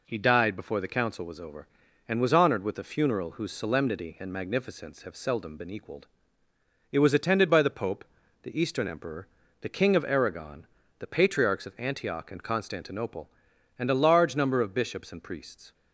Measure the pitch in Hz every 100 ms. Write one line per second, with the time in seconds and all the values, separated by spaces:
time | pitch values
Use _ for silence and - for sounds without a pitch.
0 | _ 110 120 123 110 95 - 107 92 123
1 | 117 - 85 80 82 73 - _ _ _
2 | - 113 123 165 175 110 101 101 - -
3 | 151 104 82 - 104 - 107 127 139 92
4 | 85 - 95 92 92 127 123 - 80 73
5 | 92 - - 120 85 78 85 104 - 71
6 | - _ _ _ _ _ _ _ _ 139
7 | 143 135 170 190 185 160 139 - 98 98
8 | - _ _ _ - 151 165 - 98 80
9 | 85 78 95 _ _ _ - - 196 185
10 | 143 135 117 82 76 73 - _ _ _
11 | - - 190 - 113 95 101 - 123 135
12 | 107 82 - 92 - 113 - 95 82 98
13 | 117 - 76 _ _ _ _ - 123 131
14 | 156 170 165 135 135 127 107 101 113 92
15 | - 87 - 82 - - - _ _